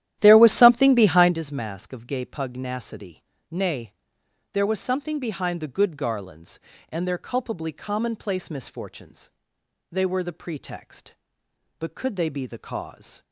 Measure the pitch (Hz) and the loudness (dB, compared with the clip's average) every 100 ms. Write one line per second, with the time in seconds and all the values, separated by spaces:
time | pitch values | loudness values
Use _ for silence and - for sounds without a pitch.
0 | _ _ 208 220 226 - 240 - 269 240 | _ _ 8 10 8 8 6 8 4 6
1 | 208 170 180 160 143 143 110 95 - 120 | 6 6 4 2 -6 -6 -6 -8 -12 -14
2 | 120 135 123 - 131 123 131 127 - 107 | -8 -8 -6 -6 -6 -6 -6 -8 -10 -14
3 | 95 82 _ _ _ 170 190 135 117 _ | -14 -18 _ _ _ -4 -2 -4 -8 _
4 | _ _ _ _ _ 202 202 220 - 269 | _ _ _ _ _ -2 -2 -2 -2 -4
5 | 311 302 240 185 180 175 147 185 202 151 | -4 -4 -4 -4 -4 -2 -6 0 -2 0
6 | 127 107 92 80 85 - _ - _ 165 | -4 -4 -8 -16 -20 -20 _ -20 _ -6
7 | 180 180 - 247 254 175 160 - - 208 | -4 -4 -4 -6 -4 -6 -6 -8 -6 -4
8 | 233 226 - 185 - 147 - - 101 - | -4 -4 -4 -6 -6 -10 -8 -12 -12 -12
9 | 82 - - _ _ _ _ _ _ 175 | -20 -20 -20 _ _ _ _ _ _ -4
10 | 190 185 175 - - 156 - 117 _ - | -2 -2 -4 -8 -8 -8 -8 -12 _ -20
11 | - _ _ _ _ _ _ _ 160 - | -20 _ _ _ _ _ _ _ -10 -6
12 | 262 185 160 139 127 117 - 117 80 - | -6 -2 -4 -4 -8 -10 -8 -8 -8 -14
13 | - - _ | -20 -20 _